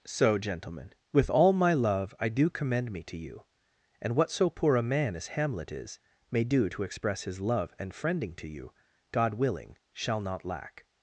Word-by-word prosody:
"So, 105 -2 +3
gentlemen, 90 -5 -8 0.2
with 140 -3 +5
all 190 - +8
my 175 -2 +5
love 100 -6 0
I 115 - +1
do 140 +9 +3
commend 125 -7 -2
me 85 -4 -8
to 85 - -11
you; 80 - -12 0.6
and 115 +3 -2
what 160 +3 +3
so 190 -3 +3
poor 150 -3 +3
a 120 - +4
man 130 - 0
as 80 - -7
Hamlet 150 -3 -3
is, - - -10 0.3
may 115 -2 +2
do 125 -4 +2
to - - -5
express - - -4
his 95 0 -8
love 115 +4 -1
and 95 -1 -7
friending 155 - -3
to - - -11
you, 70 -5 -12 0.4
God 115 -2 +1
willing, 130 0 -2 0.2
shall 110 -1 -2
not 95 -2 -6
lack. - - -9
115 Hz, 195 wpm, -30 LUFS, 95-145 Hz, 0.6 s, all